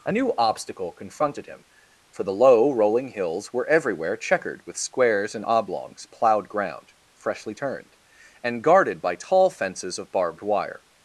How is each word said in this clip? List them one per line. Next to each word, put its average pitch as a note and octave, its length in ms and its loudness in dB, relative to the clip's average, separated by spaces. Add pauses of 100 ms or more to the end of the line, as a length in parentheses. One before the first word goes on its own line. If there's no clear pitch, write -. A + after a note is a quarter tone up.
A D3 60 -2
new A#3 280 0
obstacle G#2+ 540 -2
confronted A#2+ 540 -6
him, - 180 -18 (480)
for A2 120 -8
the G2 100 -2
low, B2 380 8
rolling A2+ 380 2
hills F#2+ 440 -6
were B2 140 -2
everywhere A2 480 0
checkered E2+ 500 -4
with F2 100 -16
squares G#2+ 580 0
and G#2+ 120 -10
oblongs F#2+ 640 -4
plowed G#2+ 420 0
ground, F#2 440 -6 (200)
freshly A2 400 -8
turned, A#2 440 -10 (460)
and A#2+ 220 -6
guarded D3+ 380 4
by F2+ 140 -2
tall F#3 340 2
fences F#2 480 -8
of G2 140 -14
barbed E2+ 300 -2
wire. G2 440 -4 (180)